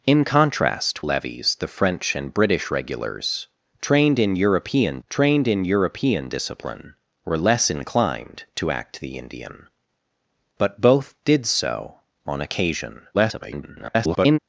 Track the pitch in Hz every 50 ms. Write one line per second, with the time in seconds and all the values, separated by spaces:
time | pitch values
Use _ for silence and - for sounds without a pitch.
0 | _ 131 143 151 139 - 135 147 156 151 - - - 62 50 - - - - -
1 | - 73 69 69 - 64 60 62 58 - - _ 87 80 - - 98 95 90 80
2 | - - - 69 71 69 - 101 107 101 92 80 - - 73 67 65 65 67 60
3 | 57 53 50 - - - - - - _ _ _ _ _ _ _ - - 143 143
4 | 147 151 143 120 110 101 95 90 98 104 98 87 - - - 139 113 80 69 64
5 | - _ - - 143 143 147 147 131 117 107 98 92 87 98 101 95 85 - -
6 | - 139 107 78 65 64 64 64 - - - - - 65 55 50 - 69 - _
7 | _ _ _ _ _ - 82 78 85 107 120 117 - - 85 73 67 - - 120
8 | 110 82 62 57 58 - - - - _ _ - 90 80 71 60 57 _ - -
9 | 78 67 65 64 62 62 - 62 58 - - - - _ _ _ _ _ _ _
10 | _ _ _ _ _ _ _ _ _ _ _ _ 104 101 - - - 123 131 143
11 | 135 - _ _ _ - 151 147 117 - - - - 64 57 53 52 - - _
12 | _ _ _ _ _ - 71 69 73 - - - 95 85 78 - - - - -
13 | - - _ 95 110 110 - - - - - 73 - - - - - - - 113
14 | 110 82 80 78 92 135 151 151 _